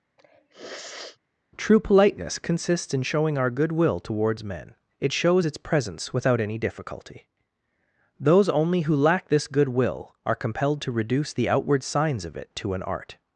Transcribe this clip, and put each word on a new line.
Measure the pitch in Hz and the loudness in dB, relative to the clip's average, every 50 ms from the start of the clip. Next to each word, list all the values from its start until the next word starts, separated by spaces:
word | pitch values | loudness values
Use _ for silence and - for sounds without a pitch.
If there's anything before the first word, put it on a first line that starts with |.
| _ _ _ _ _ _ _ _ _ _ _ - - - - - - - - - - - - _ _ _ _ _ _ _ _ | _ _ _ _ _ _ _ _ _ _ _ -18 -16 -14 -14 -14 -14 -16 -16 -16 -16 -18 -20 _ _ _ _ _ _ _ _
True | - - - 214 220 | -12 2 4 4 4
politeness | - - 208 196 196 208 - - 87 73 - - | 6 4 6 6 6 6 2 -2 -8 -8 -8 -8
consists | - - 170 165 - - 175 170 - - | -4 -4 -4 -2 0 -2 -2 -2 -2 -4
in | - 131 127 | -4 -4 -2
showing | - - 151 156 156 151 139 | -2 -2 -2 0 0 0 0
our | 127 127 | -2 -2
goodwill | 120 135 151 160 165 160 170 143 95 90 | 0 0 -2 0 2 2 2 2 2 -2
towards | - - 110 104 107 110 110 110 | -4 -4 -2 0 0 0 0 -2
men; | 110 101 90 78 - - - _ _ _ _ _ | -6 -10 -10 -10 -12 -16 -20 _ _ _ _ _
it | - 139 | -4 -2
shows | - - - 170 180 185 175 | -2 0 2 4 4 4 2
its | 156 - | 0 -4
presence | - _ - 170 151 120 104 82 - - - - | -6 _ 0 0 0 0 -2 -8 -10 -10 -4 -4
without | 127 - 135 123 117 | 0 2 2 2 2
any | 107 104 110 | 0 -2 -2
difficulty; | 113 110 98 - - 92 - - - - - - - _ _ _ _ _ _ _ _ _ _ _ _ _ _ _ _ _ _ _ | -4 -4 -4 -4 -6 -12 -12 -12 -12 -14 -18 -20 -20 _ _ _ _ _ _ _ _ _ _ _ _ _ _ _ _ _ _ _
those | _ 127 143 170 196 202 | _ 2 6 6 6 6
only | 180 135 151 156 170 180 180 | 4 2 2 2 2 0 0
who | 151 156 160 | 2 2 2
lack | 139 139 156 175 - _ | 4 4 4 2 2 _
this | _ 147 151 - | _ 0 0 0
goodwill | - 139 143 143 135 120 127 123 98 69 - - - _ _ _ | 0 2 2 2 2 2 2 0 0 -2 -4 -12 -16 _ _ _
are | 117 113 | -4 -2
compelled | - - 113 110 - 143 143 151 147 | -2 -2 -6 -2 0 -2 -2 -2 -2
to | - 135 | -4 -4
reduce | 120 113 107 110 127 139 151 - - | -2 -2 -2 0 -2 -2 -2 -4 -2
the | - 117 87 | -2 0 2
outward | 107 135 - 127 143 135 - | 2 0 2 0 0 0 0
signs | - - 147 156 160 135 104 87 | -2 -2 0 0 0 -2 -4 -6
of | 80 71 | -8 -10
it | 69 - _ _ | -12 -14 _ _
to | - - 101 | -6 -4 -4
an | 92 95 - | -4 -4 -4
art. | - 90 - - - - _ _ _ _ | -4 -6 -6 -8 -14 -20 _ _ _ _